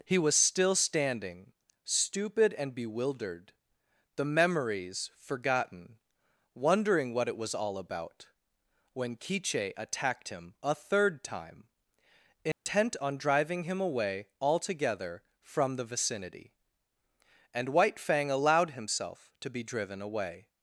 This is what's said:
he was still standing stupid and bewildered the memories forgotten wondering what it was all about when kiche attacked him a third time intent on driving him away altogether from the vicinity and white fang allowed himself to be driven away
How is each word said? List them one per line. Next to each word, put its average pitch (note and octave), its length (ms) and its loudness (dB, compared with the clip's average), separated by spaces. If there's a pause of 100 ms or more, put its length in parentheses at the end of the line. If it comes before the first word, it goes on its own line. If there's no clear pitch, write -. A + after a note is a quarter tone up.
he F#3 120 2
was D3+ 180 4
still F#3 400 4
standing G#2 760 -2 (300)
stupid G#3 680 2
and C#3 200 -4
bewildered A2+ 800 -4 (640)
the C#3+ 100 0
memories C#3+ 920 0
forgotten A#2+ 840 -4 (560)
wondering D#3+ 580 2
what A#2+ 140 2
it - 100 -4
was A2 180 -4
all G2+ 220 -2
about F2+ 540 -10 (600)
when B2 220 -4
kiche C3 580 -2
attacked - 560 -4
him F2 360 -12
a C#3+ 100 0
third G3 500 0
time E2 420 -12 (800)
intent G#3 560 0
on C#3 160 -2
driving D3 460 2
him F#3 180 -4
away G#2+ 460 -2 (140)
altogether C3+ 800 0 (200)
from C3+ 340 0
the B2 100 -6
vicinity G2+ 680 -6 (1000)
and B2 160 -4
white F3 300 4
fang D3 320 0
allowed D3+ 400 4
himself G#2 680 -8
to C#3+ 80 -8
be A#2+ 140 -6
driven G2+ 380 -6
away G2+ 480 -6 (140)